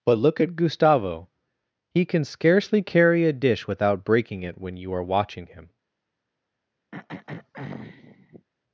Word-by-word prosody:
But 120 -1 +3
look 150 +8 +1
at 160 +2 -1
Gustavo; 140 - +1 0.6
he 175 +1 +2
can 165 -3 -1
scarcely 200 - +2
carry 170 -3 +3
a 155 - +2
dish 125 -6 -1
without 100 -1 -2
breaking 110 -4 -1
it 85 -1 -11
when 90 -1 -12
you 95 +1 -10
are 90 0 -4
watching 95 -1 -4
him. - - -24
120 Hz, 125 wpm, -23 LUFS, -, 0.6 s, But